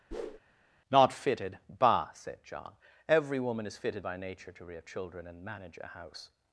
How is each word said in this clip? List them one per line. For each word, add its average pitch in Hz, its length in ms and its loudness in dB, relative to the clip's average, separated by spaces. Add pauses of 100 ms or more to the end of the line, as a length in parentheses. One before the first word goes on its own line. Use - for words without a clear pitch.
(880)
"Not 131 220 8
fitted? 101 560 -2
Bah!" 101 460 4
said - 300 -14
John. - 300 -12 (340)
"Every 143 320 4
woman 113 260 -2
is 98 120 -8
fitted 101 260 -4
by 90 160 -6
nature 95 360 -10
to 90 120 -16
rear 85 160 -12
children 87 460 -10
and 87 160 -14
manage 98 380 -12
a - 60 -12
house." - 440 -14 (220)